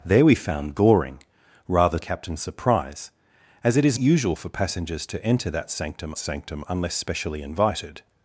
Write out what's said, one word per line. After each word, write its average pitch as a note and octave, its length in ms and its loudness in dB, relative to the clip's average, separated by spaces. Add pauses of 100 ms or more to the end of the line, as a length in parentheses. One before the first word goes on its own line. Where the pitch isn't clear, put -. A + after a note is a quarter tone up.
There G#2 220 6
we D3+ 80 8
found D2 400 -2
Goring, E2+ 480 4 (460)
rather F2 320 4
Captain's E2+ 420 -8
surprise, D2 720 -2 (500)
as A#2+ 140 2
it C#3 80 4
is C3 140 2
usual B2+ 380 4
for - 140 -12
passengers E2+ 580 -4
to - 160 -8
enter B2 260 0
that D#2+ 220 -6
sanctum D#2+ 480 -8
sanctum D2+ 500 -8
unless F2+ 260 -2
specially D2+ 480 -6
invited. D#2 600 -2 (240)